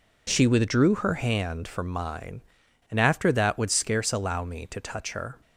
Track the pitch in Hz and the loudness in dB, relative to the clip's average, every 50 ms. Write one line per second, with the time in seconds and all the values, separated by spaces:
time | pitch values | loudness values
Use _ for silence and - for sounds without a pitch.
0 | _ _ _ _ _ - - - 131 120 123 117 113 104 - 120 139 185 214 - | _ _ _ _ _ -2 2 4 4 6 6 4 4 4 4 4 6 6 4 2
1 | - 190 170 - 120 120 113 104 92 85 82 82 82 - - - 90 90 90 87 | 0 -2 -2 0 0 0 0 0 -2 -2 -4 -6 -8 -8 -6 -6 -6 -4 -4 -4
2 | 87 80 78 82 - 87 95 123 - _ _ _ _ _ _ _ _ _ 110 110 | -4 -6 -6 -8 -10 -12 -12 -14 -16 _ _ _ _ _ _ _ _ _ 0 4
3 | 110 131 165 - - 180 135 117 104 104 - - 113 101 - - - - 110 110 | 4 4 2 4 2 2 4 4 2 2 2 0 -2 0 0 -2 0 0 -2 0
4 | 110 - - 104 95 92 87 87 90 87 85 80 78 - - 101 - - - 110 | 0 -2 -2 -2 -2 -2 -4 -4 -4 -6 -8 -10 -12 -10 -12 -12 -12 -10 -10 -8
5 | - - - - - 123 131 _ _ _ _ | -10 -8 -8 -8 -10 -10 -12 _ _ _ _